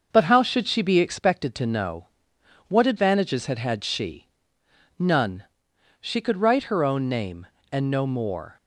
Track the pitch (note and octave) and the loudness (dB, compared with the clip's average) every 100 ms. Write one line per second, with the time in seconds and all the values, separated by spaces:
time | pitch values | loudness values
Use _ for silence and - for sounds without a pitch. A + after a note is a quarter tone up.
0 | _ A3 E3 B3 B3 B3+ G#3 - F#3 F3+ | _ 2 6 4 4 -2 -2 -2 2 2
1 | F3 - F#3+ F3 C#3 - A#2+ A2+ F#2 E2 | 2 2 0 2 -4 -4 -2 0 -2 -6
2 | - _ _ _ _ _ _ G#3 A#3+ G#3+ | -14 _ _ _ _ _ _ 2 2 2
3 | F#3+ G3 F#3+ C3 - A#2+ B2 A2 - - | 2 2 0 -4 -4 -4 -2 -4 -4 -6
4 | G2 D2+ _ _ _ _ _ _ _ _ | -6 -8 _ _ _ _ _ _ _ _
5 | F3 D3+ A2 F#2 - _ _ _ _ _ | 2 2 0 -6 -16 _ _ _ _ _
6 | - A#3 - F#3 A3 C4+ - G3 C#3 C3+ | -8 -4 -4 0 2 0 0 0 0 0
7 | C3 A#2+ G2 F2 F#2 _ _ C#3 C3+ C3+ | -2 -4 -6 -10 -18 _ _ -4 -2 -2
8 | C3+ B2+ A2 F2 D#2 - | -2 -2 -4 -6 -10 -20